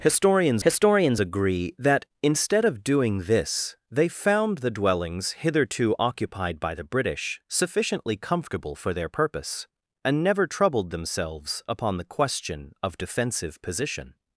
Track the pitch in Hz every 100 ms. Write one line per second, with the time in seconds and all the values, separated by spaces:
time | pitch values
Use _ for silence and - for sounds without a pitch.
0 | 156 - 196 190 170 113 165 - 208 208
1 | 160 113 92 95 98 90 87 - 135 139
2 | - _ 147 151 - 208 220 117 131 143
3 | 120 98 90 110 73 - - - _ 113
4 | 170 - 202 208 220 180 123 104 98 90
5 | 85 87 95 - 160 156 135 - 117 98
6 | 120 - 127 98 90 80 82 82 78 127
7 | 107 73 - - _ - 175 202 226 190
8 | - 110 - 175 - 98 76 71 98 87
9 | 80 - 151 73 69 - - _ _ _
10 | 131 147 180 202 180 - 202 127 90 85
11 | 82 - 80 80 76 - - 113 110 92
12 | 87 - 135 - - 76 71 _ 98 -
13 | 90 - 120 - 82 - - - 147 -
14 | 65 _ _